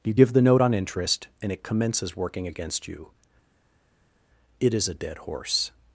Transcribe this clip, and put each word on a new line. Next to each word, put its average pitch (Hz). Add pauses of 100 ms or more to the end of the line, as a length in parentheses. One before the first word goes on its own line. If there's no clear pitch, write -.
You 110
give 120
the 127
note 127
on 123
interest 92 (140)
and 101
it 90
commences 110
working 90
against -
you; - (1500)
"it 123
is 107
a 87
dead 78
horse." - (220)